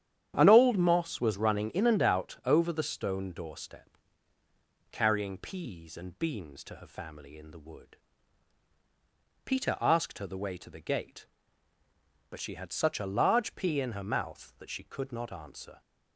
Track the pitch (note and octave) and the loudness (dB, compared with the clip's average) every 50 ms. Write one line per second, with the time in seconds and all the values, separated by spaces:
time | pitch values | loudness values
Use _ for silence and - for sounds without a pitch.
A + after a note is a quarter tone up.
0 | _ _ _ _ _ _ - D3 D3+ F#3 G#3+ A#3 C4 B3+ A3 F#3+ F3 F3 E3+ F3 | _ _ _ _ _ _ 2 6 8 10 12 10 10 8 4 4 4 4 4 2
1 | E3+ - - - B2 A2+ G2 G2 G#2+ G#2+ G#2 G#2 G#2 A2 - F3+ A3+ A#3+ A3+ F3+ | 0 -4 -4 0 0 0 0 2 2 2 2 2 -2 -2 0 2 2 4 4 4
2 | C3+ G#2+ F#2 F#2 F2+ - - - _ B2+ C#3+ E3 E3 E3+ D#3+ - - - - - | 4 4 4 2 -2 -4 -14 -6 _ 4 4 4 4 2 -2 -4 -4 -6 -6 -4
3 | - G2+ F#2+ G2 G2 F#2+ E2+ - E2+ D#2+ D#2+ - - - - C2+ _ _ _ _ | -2 -2 -2 -2 -4 -6 -6 -8 -8 -8 -8 -10 -12 -14 -14 -18 _ _ _ _
4 | _ _ _ _ _ _ _ _ _ _ _ _ _ _ _ _ _ _ - - | _ _ _ _ _ _ _ _ _ _ _ _ _ _ _ _ _ _ -4 2
5 | A#2 A2 G#2+ G#2 G2+ G2 F#2+ F2+ - - - F#3 F3 B2+ F2+ E2+ E2 E2 - E2+ | 2 2 4 2 0 -4 -6 -8 -10 -10 -8 -8 -8 -8 -10 -12 -14 -12 -12 -10
6 | F2+ F#2 F2 _ E3 E3 C#3 G#2 E2+ D2 C#2+ - - - G2 - E2+ - - - | -10 -10 -6 _ -4 -2 -2 -4 -8 -10 -14 -16 -14 -14 -14 -14 -14 -14 -10 -10
7 | E2+ D#2+ D2+ D2+ C#2+ C#2+ D2+ D#2 D#2 D#2 D#2 E2 D2 D#2+ D#2+ C2+ C2+ C2 - _ | -10 -10 -12 -14 -14 -14 -14 -14 -14 -14 -14 -14 -14 -14 -16 -16 -18 _ -20 _
8 | _ _ _ _ _ _ _ _ _ _ _ _ _ _ _ _ _ _ _ _ | _ _ _ _ _ _ _ _ _ _ _ _ _ _ _ _ _ _ _ _
9 | _ _ _ _ _ _ _ _ _ - C4 C4 - - G#2+ - A#2 B2+ - C3+ | _ _ _ _ _ _ _ _ _ -2 -2 0 0 -2 -2 2 4 4 4 4
10 | - - - - G#2 F2 F#2+ F#2+ G2+ G2 F#2 F2+ - - D#2 D#2+ D2+ - C#3 A#2+ | 2 -4 -8 -8 -8 -6 -4 -4 -4 -4 -6 -6 -10 -14 -14 -10 -4 -2 -2 -2
11 | D#2 - _ - - _ _ _ _ _ _ _ _ _ _ _ _ _ _ _ | -4 -8 _ -20 -20 _ _ _ _ _ _ _ _ _ _ _ _ _ _ _
12 | _ _ _ _ _ _ - G2 - - F#2 D#2 F#2+ - - - - D#3 - - | _ _ _ _ _ _ -12 -10 -8 -8 -8 -8 -8 -8 -2 0 0 0 0 0
13 | G#2 G2 G2 A2+ C#3 F3+ G#3+ A#3+ A3 - _ - - F3 D#3 C#3 C3 B2 G#2 G2+ | -4 -2 2 2 4 4 4 2 0 -2 _ -2 -2 0 0 0 -2 -2 -4 -4
14 | F#2+ G2+ C3 B2 - - - - - - _ _ - - - - - _ - - | -4 -2 -2 -2 -2 -4 -10 -16 -20 -20 _ _ -14 -12 -12 -12 -12 _ -8 -8
15 | C3 - - - A#2+ - F#2+ E2 D#2 D2 - - - - D2+ - _ _ _ _ | -6 -6 -4 -6 -6 -6 -8 -12 -12 -14 -14 -16 -16 -16 -18 -20 _ _ _ _
16 | _ _ _ | _ _ _